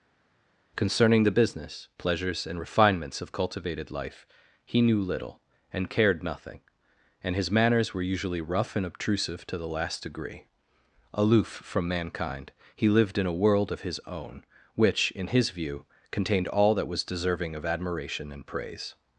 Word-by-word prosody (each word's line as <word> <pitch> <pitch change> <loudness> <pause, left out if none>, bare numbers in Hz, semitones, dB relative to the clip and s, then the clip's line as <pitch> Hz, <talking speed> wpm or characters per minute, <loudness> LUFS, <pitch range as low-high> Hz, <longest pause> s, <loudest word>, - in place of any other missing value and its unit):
Concerning 110 +2 +5
the 105 - +5
business, 115 +2 0
pleasures, 90 -1 -1
and 85 +1 -6
refinements 95 0 +3
of - - -9
cultivated - - -5
life, - - -8 0.4
he 120 - +2
knew 115 -3 +5
little, 95 -2 -5 0.3
and 90 -1 -3
cared 100 -8 +3
nothing; - - -8 0.6
and 90 0 -2
his 95 -3 0
manners 115 +1 +4
were 90 - -2
usually 90 -1 -2
rough 85 +4 -2
and 100 -3 0
obtrusive 90 -1 -3
to 90 - -5
the 80 -1 -6
last 80 +1 -4
degree. - - -9 0.7
Aloof 105 0 +5
from 85 - -4
mankind, 85 -6 -4 0.2
he 110 - +3
lived 105 -2 +4
in 95 - +2
a 85 +1 -2
world 105 -1 +4
of - - -5
his - - -5
own, - - -11 0.3
which, - - +4
in 90 -1 -6
his 125 -1 +3
view, 75 -5 -7 0.3
contained 95 -2 0
all 105 +1 +5
that - - -2
was - - -2
deserving 90 -2 -2
of 75 - -9
admiration 85 -3 -4
and 70 -1 -13
praise. - - -8
95 Hz, 160 wpm, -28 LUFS, 85-105 Hz, 0.7 s, Concerning